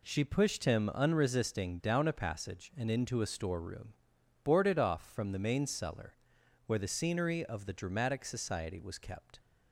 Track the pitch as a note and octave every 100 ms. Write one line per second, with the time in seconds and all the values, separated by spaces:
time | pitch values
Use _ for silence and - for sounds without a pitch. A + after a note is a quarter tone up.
0 | - - C#3 - G#3 - - A2 G#2 -
1 | D3 E3 C3+ B2 A2+ - F#2 F2 G#2 A#2+
2 | D#3 - F2 D2+ - F2+ - - A2+ A2+
3 | B2 B2 G#2 - G2 F2 F2 - A2 -
4 | _ _ _ _ C#3 E3+ G3 E3 G#2+ E2
5 | - - G2+ G2 G#2 C3 C#3+ - E2 E2+
6 | - _ _ _ _ _ - A2 G2 -
7 | E3+ F3 E3+ E3+ - A2 G2+ F#2 G2 G2+
8 | B2+ C#3 - A#2 - F#2 D#2+ F2+ G2 -
9 | - - _ - _ _ _